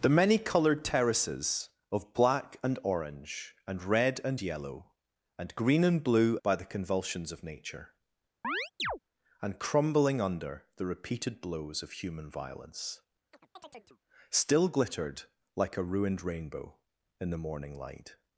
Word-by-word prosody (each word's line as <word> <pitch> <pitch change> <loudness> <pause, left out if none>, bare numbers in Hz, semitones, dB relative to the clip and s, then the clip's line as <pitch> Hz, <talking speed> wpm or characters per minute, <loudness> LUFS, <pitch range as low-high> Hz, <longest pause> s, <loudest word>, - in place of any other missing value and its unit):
The - - +6
many 190 +9 +7
coloured 155 -8 +3
terraces 120 -5 +2 0.2
of 105 0 -3
black 130 +3 +4
and 130 0 0
orange 75 -6 -4
and 95 -1 -6
red 115 +7 +3
and 130 -1 -2
yellow 70 -7 -7 0.5
and - - -9
green 140 +9 +5
and 170 -3 +4
blue 115 -3 +5
by 100 -2 +3
the 90 - -12
convulsions 95 -4 -3
of 85 - -13
nature, 80 -2 -11 1.5
and 100 -2 -5
crumbling 145 -3 +3
under 90 -3 -4
the 95 - -5
repeated 120 +6 -5
blows 80 -3 -5
of - - -12
human 80 -5 -8
violence, - - -8 1.3
still 165 +6 +5
glittered 135 -7 -1 0.3
like - - 0
a 95 - -1
ruined 95 0 -1
rainbow 80 -5 -7 0.4
in 90 - -4
the 80 -1 -5
morning 75 -2 -8
light. 70 - -13
100 Hz, 130 wpm, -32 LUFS, 85-130 Hz, 1.5 s, many